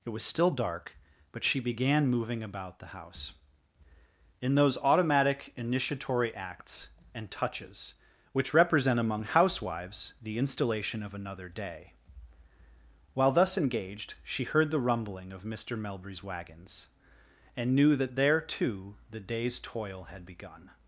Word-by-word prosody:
It - - -7
was 110 0 -4
still 170 +2 +5
dark, 115 - -4 0.3
but - - -10
she - - +4
began 130 +4 +2
moving 120 -2 0
about 95 -4 -9
the - - -15
house 70 +2 -7 1.1
in 130 +2 +1
those 140 -2 +5
automatic 140 -2 +4
initiatory 125 0 -1
acts 90 -2 -7 0.3
and - - -9
touches - - -5 0.4
which 135 +1 0
represent 150 -7 +6
among 110 -2 -1
housewives 105 - +2
the 110 0 -5
installation 115 -5 0
of 100 -1 -10
another 95 -2 -9
day. 85 - -10 1.2
While 135 0 +4
thus 185 +4 +5
engaged 110 - -2
she 130 - -3
heard 155 +4 +3
the 155 - +2
rumbling 110 -7 -2
of 95 +1 -13
Mister 110 +2 -5
Melbury's 100 -3 -9
wagons, 85 -2 -7 0.7
and 125 +2 +1
knew 145 +1 +7
that 130 -2 -2
there, 145 +4 +5
too, 100 -10 -4 0.2
the 110 0 -9
day's 120 +4 -2
toil 95 -5 -8
had 90 -3 -14
begun. 90 -1 -16
115 Hz, 140 wpm, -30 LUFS, 100-135 Hz, 1.2 s, knew